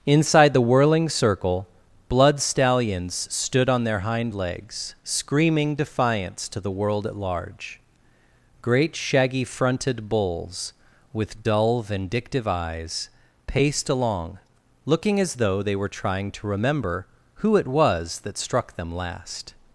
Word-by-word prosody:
Inside 150 Hz, 0 st, +7 dB
the 130 Hz, -, +6 dB
whirling 145 Hz, +7 st, +5 dB
circle 95 Hz, -, 0 dB, 0.4 s
blood 140 Hz, +3 st, +5 dB
stallions 115 Hz, -11 st, +1 dB
stood 130 Hz, -1 st, +1 dB
on 125 Hz, -2 st, +3 dB
their 110 Hz, -2 st, -1 dB
hind 115 Hz, +3 st, -3 dB
legs, 90 Hz, -3 st, -7 dB
screaming 150 Hz, 0 st, +1 dB
defiance 120 Hz, -10 st, -2 dB
to -, -, -7 dB
the 100 Hz, -, -6 dB
world 105 Hz, +2 st, -2 dB
at 105 Hz, -, -9 dB
large; 90 Hz, -4 st, -7 dB, 0.8 s
great 140 Hz, +7 st, +2 dB
shaggy 130 Hz, -2 st, +1 dB
fronted 125 Hz, -3 st, -2 dB
bulls, 95 Hz, -4 st, -3 dB, 0.4 s
with 110 Hz, 0 st, -6 dB
dull 110 Hz, +2 st, +2 dB
vindictive 105 Hz, +5 st, -4 dB
eyes, 80 Hz, -3 st, -4 dB, 0.4 s
paced 140 Hz, +2 st, +1 dB
along, 105 Hz, -, -2 dB, 0.5 s
looking 165 Hz, +8 st, +1 dB
as 185 Hz, -9 st, 0 dB
though 100 Hz, -4 st, 0 dB
they 100 Hz, 0 st, -2 dB
were 100 Hz, 0 st, -3 dB
trying 95 Hz, +1 st, -4 dB
to 105 Hz, +3 st, -10 dB
remember 100 Hz, -, -1 dB, 0.3 s
who 210 Hz, 0 st, +2 dB
it 165 Hz, -8 st, +3 dB
was 130 Hz, -, +1 dB
that -, -, -9 dB
struck -, -, -2 dB
them 85 Hz, -1 st, -8 dB
last. 90 Hz, -1 st, -9 dB
115 Hz, 130 wpm, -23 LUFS, 95-140 Hz, 0.8 s, Inside